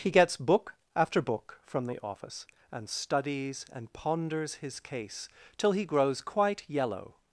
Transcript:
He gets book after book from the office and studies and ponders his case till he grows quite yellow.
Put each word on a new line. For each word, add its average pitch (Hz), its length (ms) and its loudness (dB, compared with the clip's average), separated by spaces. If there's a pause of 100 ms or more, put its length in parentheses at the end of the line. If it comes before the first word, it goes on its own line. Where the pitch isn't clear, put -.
He 202 80 0
gets 175 260 6
book 156 380 2 (220)
after 165 260 2
book - 400 -4
from 127 260 -4
the 123 140 -6
office 104 460 -10 (240)
and 113 180 -10
studies 139 840 -4
and 113 180 -10
ponders 156 640 -4
his - 240 -10
case - 480 -10 (300)
till 208 160 4
he 202 100 2
grows 143 380 2
quite 202 480 0
yellow. 113 460 -2 (180)